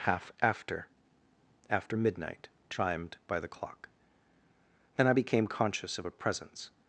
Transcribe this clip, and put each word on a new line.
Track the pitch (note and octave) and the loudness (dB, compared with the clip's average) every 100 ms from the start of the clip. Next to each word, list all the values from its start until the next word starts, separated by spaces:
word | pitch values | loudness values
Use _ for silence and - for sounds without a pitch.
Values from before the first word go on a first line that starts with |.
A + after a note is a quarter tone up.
Half | - F#2 - - | 2 0 -4 2
after | A#2 G#2+ - E2+ - _ _ _ _ _ _ _ - | 2 2 -6 -8 -8 _ _ _ _ _ _ _ -2
after | G2+ - | -2 0
midnight | A2 A2+ F2+ D#2 - - _ _ | 2 2 0 -10 -10 -18 _ _
chimed | - F#2+ E2 E2+ - - | -2 0 0 -6 -12 -6
by | F2 | -4
the | E2 | -4
clock. | - - - - _ _ _ _ _ _ _ _ _ _ - | -10 -12 -12 -20 _ _ _ _ _ _ _ _ _ _ 2
Then | B2+ | 6
I | |
became | B2+ A#2 A2+ G#2+ | 6 4 2 2
conscious | - G#2+ - F2+ - | 0 0 0 -8 -8
of | |
a | F2 | -8
presence. | - A2+ F#2 E2 - - _ | -4 -2 -2 -8 -16 -18 _